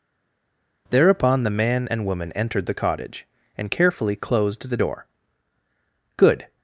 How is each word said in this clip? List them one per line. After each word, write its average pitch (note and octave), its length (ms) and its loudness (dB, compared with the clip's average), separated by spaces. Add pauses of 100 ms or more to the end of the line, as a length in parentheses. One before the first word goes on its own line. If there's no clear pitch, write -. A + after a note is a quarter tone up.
(920)
Thereupon C3+ 520 4
the A2 80 0
man A#2 380 0
and A2+ 160 -4
woman F2 300 -4
entered G#2+ 320 -4
the G2 80 -4
cottage, - 520 -6 (300)
and G#2 140 -8
carefully B2 460 0
closed G#2+ 520 -2
the B2 80 -4
door. F#2 320 -4 (1080)
"Good!" B2 300 4 (180)